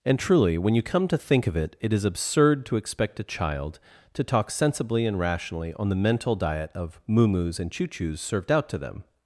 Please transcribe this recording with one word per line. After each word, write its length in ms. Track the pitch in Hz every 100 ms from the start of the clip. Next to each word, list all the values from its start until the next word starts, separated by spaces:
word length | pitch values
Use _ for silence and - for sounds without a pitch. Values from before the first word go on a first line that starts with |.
And 140 | 127 135
truly, 400 | - 180 95 82
when 160 | 98
you 80 | 117
come 260 | - 180 185
to 80 | 160
think 280 | - 135
of 100 | 110
it, 200 | 82 78 -
it 140 | 110
is 120 | 107
absurd 600 | 101 87 - - 147 143
to 100 | 127
expect 440 | 113 - - 107 -
a 40 |
child 560 | 101 - 82 71 73 - _ - _
to 100 | -
talk 260 | 135 113 -
sensibly 560 | - 151 - 117 117
and 140 | 113 98
rationally 540 | 87 87 - 85 82
on 140 | 80 101
the 60 |
mental 400 | 95 107 117 127
diet 360 | 104 87 78 78
of 260 | - 85 - -
'moo 200 | 110 113
moos' 320 | 92 85 82
and 120 | 87
'choo 160 | - 180
choos' 320 | - 82 78
served 320 | - 104 92
out 160 | 151 -
to 100 | 80
them. 240 | 65 50 - _